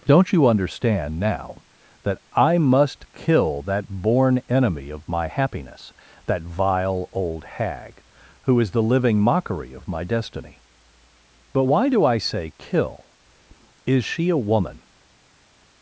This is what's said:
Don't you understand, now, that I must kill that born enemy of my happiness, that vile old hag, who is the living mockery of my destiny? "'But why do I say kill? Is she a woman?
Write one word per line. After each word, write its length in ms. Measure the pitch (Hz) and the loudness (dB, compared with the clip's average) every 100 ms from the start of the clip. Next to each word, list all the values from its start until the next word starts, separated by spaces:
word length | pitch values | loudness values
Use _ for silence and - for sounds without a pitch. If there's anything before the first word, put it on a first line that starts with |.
Don't 280 | - 151 190 | 6 6 6
you 140 | 175 131 | 4 4
understand, 720 | 107 90 - 117 101 73 80 | 4 0 -2 0 0 -2 -4
now, 420 | 107 82 - - _ _ _ _ | -2 -4 -8 -16 _ _ _ _
that 140 | 101 95 _ | -6 -6 _
I 240 | - 139 175 | 0 2 4
must 480 | 147 127 143 - - | 4 4 2 -2 -20
kill 480 | - - 160 87 71 | -8 0 2 2 -4
that 240 | 80 98 98 | -4 -6 -4
born 540 | 95 98 123 131 127 - | -4 0 2 2 0 0
enemy 400 | 127 123 76 69 | 0 0 -2 -8
of 180 | 76 - | -12 -6
my 200 | 85 82 | -4 -4
happiness, 680 | - 135 90 65 - - - - - | -4 -4 -6 -12 -18 -20 -20 -20 -12
that 160 | - 92 | -6 -6
vile 680 | 82 82 98 92 95 95 90 | -6 -2 0 0 0 -4 -4
old 320 | 95 90 80 | -6 -6 -6
hag, 560 | - - 104 76 113 - _ _ - _ | -12 -6 -6 -6 -14 -20 _ _ -20 _
who 160 | - 123 | 0 2
is 120 | 107 | 2
the 120 | 117 | 2
living 360 | 110 127 123 107 | 2 2 2 2
mockery 540 | 107 165 - 87 64 | 2 2 -2 -8 -8
of 140 | 65 - | -12 -8
my 160 | 85 | -8
destiny? 600 | 87 117 113 78 65 - _ _ _ _ _ _ _ _ _ | -4 -4 -4 -12 -14 -20 _ _ _ _ _ _ _ _ _
"'But 120 | 135 | -2
why 240 | 131 156 269 | 2 2 2
do 160 | 247 | 2
I 120 | 143 120 | 2 2
say 360 | - 101 80 - | -2 -6 -8 -12
kill? 500 | - 175 82 - - _ _ _ _ - _ _ | -4 -2 -2 -6 -20 _ _ _ _ -20 _ _
Is 200 | - 131 | 0 0
she 240 | - - 175 | 0 -2 0
a 80 | 165 | 0
woman? 440 | 101 107 82 67 _ _ _ _ _ _ _ _ _ _ | 2 0 0 -6 _ _ _ _ _ _ _ _ _ _